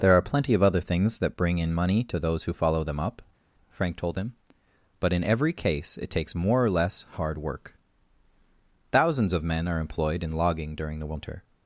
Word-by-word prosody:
"There 95 -1 +8
are - - +6
plenty 125 +4 +1
of 100 - +3
other 95 -3 +5
things 95 +6 +1
that - - -1
bring 90 -1 +1
in 80 0 -1
money 95 +7 +2
to - - -3
those 80 -1 -1
who 85 - -4
follow 80 -1 +2
them 75 -1 -4
up," - - -4 0.5
Frank 85 -3 -3
told 85 +1 -4
him; 115 +5 -5 0.7
"but 90 - +2
in 90 -1 +2
every 115 - +2
case 75 - -2
it - - -8
takes - - -2
more 110 +9 +3
or 115 - +4
less 85 0 +1
hard 80 -1 -3
work. 75 -2 -8 1.2
Thousands 125 - +4
of 85 -3 0
men 80 +1 -1
are 80 -2 -1
employed 80 +2 -2
in 80 - -4
logging 80 -1 -1
during 75 0 -6
the 75 - -7
winter. 80 -2 -9
85 Hz, 205 wpm, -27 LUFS, 80-95 Hz, 1.2 s, There